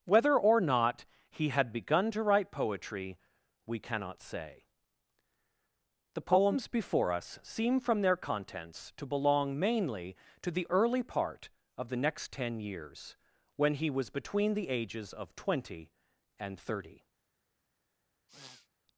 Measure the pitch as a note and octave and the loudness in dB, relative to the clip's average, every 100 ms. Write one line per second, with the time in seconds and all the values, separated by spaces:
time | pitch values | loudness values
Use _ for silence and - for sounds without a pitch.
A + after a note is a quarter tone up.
0 | - G#3 C4 C#4+ G#3+ A3+ E3 B2 A#2 - | 6 6 6 4 6 4 4 4 4 0
1 | - _ _ - D3+ C3 B2 A2+ - D#3 | -14 _ _ -2 2 2 2 -2 2 2
2 | G#3+ G#3 G#3+ G3+ F#3+ - A#2+ G2 - G2+ | 2 0 2 2 2 -2 -2 -2 -6 -6
3 | F#2+ F#2 _ _ _ _ - A2+ - A2 | -8 -10 _ _ _ _ -6 -6 -4 -4
4 | F#2 - - G2 D#2 - _ _ _ _ | -4 -10 -10 -8 -8 -14 _ _ _ _
5 | _ _ _ _ _ _ _ _ _ _ | _ _ _ _ _ _ _ _ _ _
6 | _ - - F#3+ G3 C#4+ - A#3 - C#3 | _ -10 4 4 6 2 0 -4 0 2
7 | G2 F2 - - - - A3+ B3+ B3+ G#3+ | 2 0 -4 -18 -12 -2 0 2 2 2
8 | F#3+ F#3 - G#2+ F#2+ F2+ E2 - - - | 2 2 0 -4 -4 -10 -10 -14 -18 -12
9 | C#3 C#3+ C#3+ C#3+ C#3 C#3 G3 A#3+ E3 G#2 | -4 2 4 4 2 0 0 0 -2 -4
10 | F2+ F#2 - _ F3+ E3+ E3+ F#3 A#3 B3+ | -8 -12 -20 _ -6 -4 0 2 2 0
11 | B3 D3 F2 - - _ _ - A#2+ B2 | -2 -2 -2 -4 -18 _ _ -10 -4 0
12 | C#3+ - - - A#2+ A2+ G#2 F#2 D2+ C#2 | -2 -2 -12 -6 -4 -4 -6 -6 -10 -14
13 | - - _ _ _ - D3 C#3+ D#3 C3+ | -20 -20 _ _ _ 0 0 2 -2 -2
14 | B2+ C#3+ - G3+ G#3 G#3 D3+ B2+ A2+ A2+ | -2 -6 -4 0 0 0 -2 -2 -4 -8
15 | G#2 A2 G2 - - D#3 - E2+ D#2 _ | -8 -10 -12 -6 -2 -2 -4 -12 -12 _
16 | _ _ _ _ G2+ F#2+ - G#2+ F2+ - | _ _ _ _ -10 -8 -6 -6 -6 -20
17 | _ _ _ _ _ _ _ _ _ _ | _ _ _ _ _ _ _ _ _ _
18 | _ _ _ - B2+ B2+ _ _ _ | _ _ _ -20 -20 -20 _ _ _